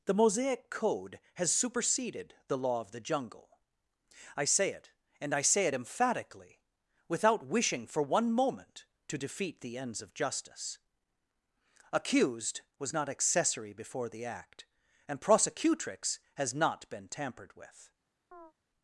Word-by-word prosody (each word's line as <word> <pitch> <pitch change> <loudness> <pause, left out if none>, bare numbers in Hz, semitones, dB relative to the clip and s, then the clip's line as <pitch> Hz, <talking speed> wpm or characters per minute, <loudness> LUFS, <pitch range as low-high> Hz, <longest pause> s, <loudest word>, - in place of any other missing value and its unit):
The 195 - +2
Mosaic 245 +4 +3
code 100 - -3 0.2
has 175 -2 +3
superseded 240 0 +1
the 140 - -1
law 125 -3 -1
of 100 -4 -15
the 120 - -11
jungle. 120 +1 -6 0.8
I - - -1
say - - +5
it - - -17 0.3
and 145 0 -2
I 140 - 0
say 200 +7 +7
it 140 - 0
emphatically, 230 - -2 0.5
without 215 +6 +3
wishing 215 - +1
for 150 - -1
one 200 +11 +2
moment 255 +2 -1 0.2
to 155 - -4
defeat 150 +7 -6
the 125 0 -9
ends 120 -6 -7
of - - -19
justice, - - -4 1.1
accused 150 - +1 0.2
was 140 +1 -5
not 150 -3 -1
accessory 135 - +2
before 115 +2 -7
the 115 +2 -11
act 120 - -11 0.4
and 145 -2 -6
prosecutrix 320 - +3 0.2
has - - -1
not - - 0
been - - -13
tampered - - -9
with. - - -20
155 Hz, 135 wpm, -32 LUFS, -, 1.1 s, say